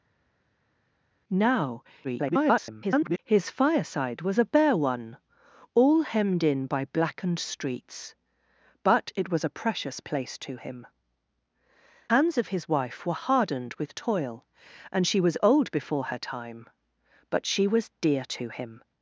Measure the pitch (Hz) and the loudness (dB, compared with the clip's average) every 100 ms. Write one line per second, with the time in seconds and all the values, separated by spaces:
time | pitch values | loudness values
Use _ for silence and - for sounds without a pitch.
0 | _ _ _ _ _ _ _ _ _ _ | _ _ _ _ _ _ _ _ _ _
1 | _ _ _ 185 220 247 139 120 _ - | _ _ _ 2 2 2 -2 -6 _ -12
2 | 139 123 139 262 302 240 - 110 202 262 | -8 -4 0 2 4 2 0 -8 -2 0
3 | - 180 - 208 - - 277 320 - 156 | 0 -4 2 2 2 0 2 2 -2 -4
4 | 131 120 170 196 226 302 311 214 139 123 | -4 -4 -2 0 2 4 4 2 0 -2
5 | 113 120 _ _ _ - - - 269 320 | -8 -16 _ _ _ -20 0 4 6 6
6 | 302 220 202 180 160 135 135 139 135 160 | 2 0 2 2 2 0 -2 -4 -2 -2
7 | 160 - 180 170 - - 139 123 _ - | -2 -2 -4 -4 -6 -6 -6 -6 _ -18
8 | - _ _ _ _ _ _ _ - 220 | -18 _ _ _ _ _ _ _ 2 2
9 | - - 180 165 156 - 226 185 139 - | 0 -6 -2 -2 -2 -4 -4 -4 -8 -10
10 | - 143 123 - - 123 143 127 120 _ | -6 -6 -6 -10 -12 -10 -12 -14 -16 _
11 | _ _ _ _ _ _ _ _ _ _ | _ _ _ _ _ _ _ _ _ _
12 | - 240 330 262 202 185 - 151 127 - | 0 2 4 0 -2 -6 0 0 0 -6
13 | 175 160 - 262 202 135 123 - 147 - | -6 -4 0 2 2 -4 -6 -8 -8 -6
14 | - 202 131 117 _ _ - - - 196 | -2 -2 -2 -8 _ _ -20 -20 -6 -2
15 | 180 202 175 151 202 294 185 147 - 147 | 2 2 2 4 4 4 2 -2 -2 -4
16 | 127 123 - 123 117 117 - _ _ _ | -4 -8 -8 -10 -12 -16 -18 _ _ _
17 | _ _ _ - - - 196 226 - _ | _ _ _ -2 0 0 2 2 -2 _
18 | 160 139 127 - 117 - 120 113 _ _ | 0 0 -2 -8 -8 -8 -12 -14 _ _